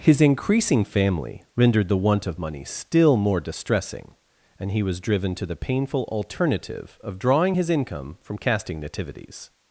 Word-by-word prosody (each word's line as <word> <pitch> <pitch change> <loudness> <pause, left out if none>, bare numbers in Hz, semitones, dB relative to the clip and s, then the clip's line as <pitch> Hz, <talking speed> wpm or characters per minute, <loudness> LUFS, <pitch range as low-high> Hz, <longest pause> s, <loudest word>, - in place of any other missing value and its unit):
His 155 -3 +6
increasing 145 - +4
family 100 -4 -2
rendered 115 -6 +4
the 100 - +3
want 100 0 +1
of 90 -2 -6
money 80 -5 -8
still 160 -5 +3
more 100 -4 +1
distressing, 80 - -4 0.5
and 95 - -6
he 105 +1 -1
was 90 -2 -3
driven 95 -1 -1
to 100 - -6
the 85 -1 -7
painful 135 0 -2
alternative 105 -4 -4
of 100 -4 -9
drawing 150 - +2
his 180 -1 0
income 95 - -3
from 105 - -9
casting 110 -9 -2
nativities. 75 -1 -10
105 Hz, 160 wpm, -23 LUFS, 95-135 Hz, 0.5 s, His